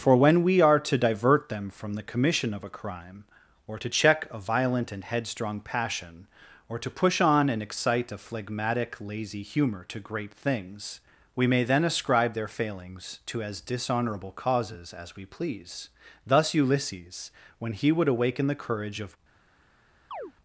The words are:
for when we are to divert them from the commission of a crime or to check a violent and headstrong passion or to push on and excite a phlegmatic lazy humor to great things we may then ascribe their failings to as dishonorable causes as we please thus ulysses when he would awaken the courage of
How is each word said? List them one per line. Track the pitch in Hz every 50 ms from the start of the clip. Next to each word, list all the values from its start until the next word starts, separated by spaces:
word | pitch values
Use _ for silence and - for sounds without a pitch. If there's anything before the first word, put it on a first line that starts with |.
for | - 139 127
when | 123 135 147 160 175
we | 170 180 185 180
are | 165 151 151 143
to | 147 - 147
divert | 127 123 117 113 104 113 127 147 147 - -
them | 107 104 101 98
from | - - - 104 104
the | 104
commission | 101 - - 120 127 156 175 - - 117 101
of | 98 104
a | 98
crime | - - - 104 92 87 85 90 95 101 101 _ _ _ _ _ _ _ _
or | - 110
to | 117 - 127
check | - - - 151 156 156 - -
a | 120 110
violent | 95 98 110 123 131 127 123 123 117 - 107
and | 98 98
headstrong | - 117 120 113 113 - - 117 104 104 101
passion | 101 - - 120 117 110 - - 90 85 82 82 98 _ _ - - - - - _ _
or | 120 117
to | - -
push | - - 185 185 175 -
on | 180 160 147 147 143 139
and | 120 107
excite | 104 104 - - - 131 120 123 120 - 104
a |
phlegmatic | 101 - - 117 110 101 104 107 104 107 110 117 120 117 - - -
lazy | 104 101 104 110 110 101 107 104 101
humor | - - 147 147 127 104 90 90 -
to | - 117
great | 98 - 107 107 104 101 -
things | _ - 143 135 110 90 92 101 104 - - - - _ _ _ _ _ _ _
we | 127 127
may | 123 127 123 123
then | 110 131 147 165
ascribe | 165 - - - - 127 117 120 117 107
their | 110 107
failings | 101 - - 113 107 101 92 90 90 92 92 - - - - _
to | - - 117 107
as | 104 101 95
dishonorable | - - 120 123 - - 127 120 120 117 107 92 95 95
causes | - - - 127 131 120 113 92 87 87 85 - -
as | 87 85 85 -
we | 98 98
please | - - - 170 170 117 95 87 - - - - - _ _ - - - _ _
thus | 107 131 151 156 - -
ulysses | 160 139 127 139 139 139 - 98 90 85 87 - - - - _ - - - _ _
when | 117 113 107
he | 98 139 147
would | 160 165 170
awaken | 147 123 117 120 127 123 - 139
the | 139 147
courage | 143 - - 113 104 104 107 98 107
of | 104 92 - _ _ _ _ _ _ _ _ _ _ _ _ _ _ _ _ _ _ _ 1017 762 480 320 _ _